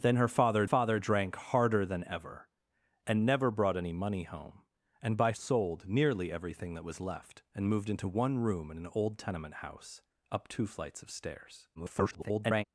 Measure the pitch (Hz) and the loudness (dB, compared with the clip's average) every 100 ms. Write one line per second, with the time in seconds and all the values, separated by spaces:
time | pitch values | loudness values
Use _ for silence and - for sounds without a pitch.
0 | 120 123 120 - 120 107 101 131 117 110 | 4 4 4 6 6 6 4 4 4 0
1 | 98 101 95 - - 123 120 107 95 90 | 2 2 2 -6 0 4 4 4 2 -4
2 | 87 87 85 - - _ _ _ _ _ | -4 -8 -8 -16 -20 _ _ _ _ _
3 | - 107 113 135 131 110 101 90 87 85 | 0 2 4 4 2 2 2 2 -2 -4
4 | 101 95 82 80 71 - _ _ _ _ | -2 -4 -6 -10 -14 -18 _ _ _ _
5 | 113 110 117 107 - 127 92 80 92 117 | -2 2 2 0 0 2 2 -4 -2 2
6 | 151 104 90 82 87 - 87 82 82 80 | 2 2 -2 -4 -8 -8 -8 -8 -10 -8
7 | 92 82 - - _ 101 101 107 101 104 | -8 -8 -12 -20 _ -2 0 0 0 -4
8 | 98 98 127 131 117 90 76 80 87 110 | -2 0 0 0 0 -2 -6 -10 -6 -2
9 | 107 107 - 87 76 - 76 - - - | -2 -2 -6 -6 -8 -12 -14 -14 -18 -20
10 | _ _ _ 110 - - 107 - 76 - | _ _ _ -8 -6 -6 -6 -6 -10 -10
11 | - - 82 73 - - _ 82 85 - | -16 -12 -10 -10 -16 -20 _ -14 -8 -2
12 | 98 - - 107 113 110 104 | -2 -2 -4 0 2 2 2